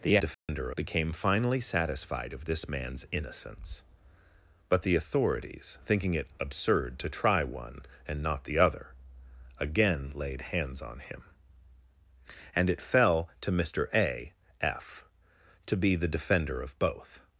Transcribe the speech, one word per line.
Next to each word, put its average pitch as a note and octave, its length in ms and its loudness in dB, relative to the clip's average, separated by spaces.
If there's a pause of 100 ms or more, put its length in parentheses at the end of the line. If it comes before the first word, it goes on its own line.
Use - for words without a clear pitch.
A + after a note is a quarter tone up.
The G#2 160 6
defender C#2 560 -2
became D#2+ 380 0
finally A#2 480 2
satisfied C#2 720 -2
of C2 140 -10
this D#2+ 200 0
man's B1+ 460 -6
innocence; - 720 -8 (880)
but F2+ 100 6
the F2+ 140 4
authorities, - 920 0
thinking F#2+ 300 2
it D2 120 -2 (140)
absurd C#2 600 0
to - 100 -2
try F#2+ 340 2
one A#1+ 360 -8 (280)
and D2+ 140 -2
not D2+ 220 -2
the D2 120 -2
other, - 380 4 (640)
again D2+ 560 0
laid C#2 340 -6
hands C#2 320 -4
on A1+ 200 -12
him: - 240 -14 (1300)
and F#2 160 4
it - 100 0
fell F2 480 4 (140)
to G2+ 80 -2
Mister E2 420 0
A, C2 400 0 (260)
F, - 460 -6 (600)
to G#2+ 100 2
be F#2+ 200 4
the E2 120 0
defender C#2+ 540 0
of - 160 -12
both. - 420 -4 (180)